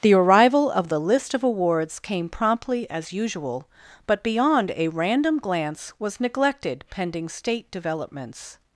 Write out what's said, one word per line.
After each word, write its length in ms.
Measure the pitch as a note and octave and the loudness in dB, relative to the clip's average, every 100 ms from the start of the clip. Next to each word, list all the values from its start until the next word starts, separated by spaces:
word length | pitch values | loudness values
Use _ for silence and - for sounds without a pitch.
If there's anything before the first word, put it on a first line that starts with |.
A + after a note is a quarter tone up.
The 120 | G#3+ | 6
arrival 560 | F#3+ F3+ G3 B3 C#4+ C#4+ | 6 8 8 8 6 2
of 180 | F#3+ E3+ | 0 0
the 100 | D#3 | -2
list 360 | D#3+ C4 - | 2 0 0
of 80 | C4 | -2
awards 560 | B3+ G#3 F3 E3 D#3+ - | 0 0 0 0 -2 -8
came 280 | - F#3+ E3+ | -6 -6 -6
promptly 640 | - A3 A#3 - B3 A#3 | -2 0 0 -2 -6 -4
as 240 | D#3+ D#3+ | -8 -8
usual, 540 | F#3+ A3+ F3 C#3 B2 - _ - - - | -6 -6 -4 -6 -8 -10 _ -20 -14 -2
but 160 | G3+ | -2
beyond 480 | A#3 A3 C#4 D4 F#3+ | 0 0 2 2 0
a 120 | - E3 | -2 -2
random 500 | D#3+ F3 B3+ D#4+ D#4 | 0 0 2 2 0
glance 560 | G3 F3 D3+ D#3 - _ | -2 -2 -2 -6 -16 _
was 200 | G#3 - | -8 -4
neglected 640 | A#3+ C4+ C#4 C4+ E3 C3 - | -4 0 0 0 -8 -8 -10
pending 400 | - F3+ E3 D#3+ | -8 -6 -6 -8
state 400 | - - A#3 - | -8 -6 -6 -8
developments. 880 | F#3 E3 D#3+ C#3 C#3+ A#2+ - - - _ | -8 -6 -6 -8 -10 -14 -14 -18 -20 _